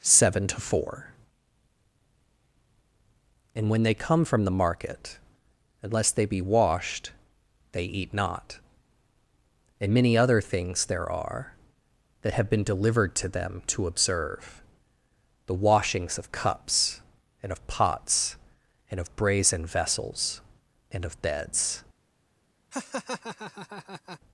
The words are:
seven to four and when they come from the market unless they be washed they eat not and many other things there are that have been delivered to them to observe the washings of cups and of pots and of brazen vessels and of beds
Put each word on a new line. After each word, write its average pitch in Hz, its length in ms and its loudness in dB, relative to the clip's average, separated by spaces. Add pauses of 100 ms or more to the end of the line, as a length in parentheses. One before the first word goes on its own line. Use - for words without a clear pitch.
seven 101 440 6
to - 80 -4
four - 580 -4 (2500)
and 107 160 0
when 110 140 2
they 110 100 4
come 165 300 2
from 107 220 2
the 95 60 0
market - 680 -2 (640)
unless 110 280 0
they 110 140 0
be 98 160 -2
washed 95 720 0 (640)
they 87 100 -4
eat 92 300 -6
not 92 460 -4 (1160)
and 101 160 0
many 123 220 6
other 120 240 6
things 92 460 -2
there 85 260 -4
are - 420 -6 (680)
that 104 100 0
have 110 180 0
been 104 140 2
delivered 104 520 2
to 95 120 -2
them 90 380 -6
to 92 220 -2
observe - 760 -4 (840)
the 92 60 -2
washings 101 640 2
of - 140 -12
cups - 680 -2 (420)
and 92 80 -8
of - 160 -10
pots - 680 0 (520)
and 90 120 -4
of - 160 -10
brazen 98 480 2
vessels - 720 -2 (500)
and 92 140 -6
of 85 160 -10
beds - 640 -4 (2500)